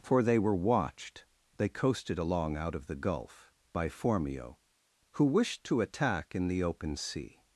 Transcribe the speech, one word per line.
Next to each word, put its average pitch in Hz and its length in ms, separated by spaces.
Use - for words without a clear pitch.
For 127 220
they 117 160
were 101 160
watched, 92 680
they 104 120
coasted - 480
along 82 400
out 80 180
of 69 120
the 80 80
gulf, 69 560
by 85 160
Phormio, 69 720
who - 140
wished 175 400
to 131 160
attack 101 520
in 90 140
the 90 160
open 80 320
sea. - 480